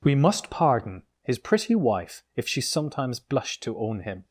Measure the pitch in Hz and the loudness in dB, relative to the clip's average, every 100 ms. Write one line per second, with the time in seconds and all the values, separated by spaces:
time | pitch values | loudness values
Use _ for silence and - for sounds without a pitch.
0 | 147 139 160 202 - - 160 120 104 92 | 4 4 4 2 -8 2 4 4 -2 -14
1 | _ _ - 123 - 214 - 226 131 95 | _ _ -4 -4 0 0 2 2 4 0
2 | 85 - _ - - - - 160 151 - | -4 -16 _ -6 -4 -4 -2 -2 -2 -4
3 | 131 120 _ 135 - - - 110 110 107 | -6 -6 _ -2 -2 -8 -8 -4 -4 -4
4 | 98 95 _ | -8 -10 _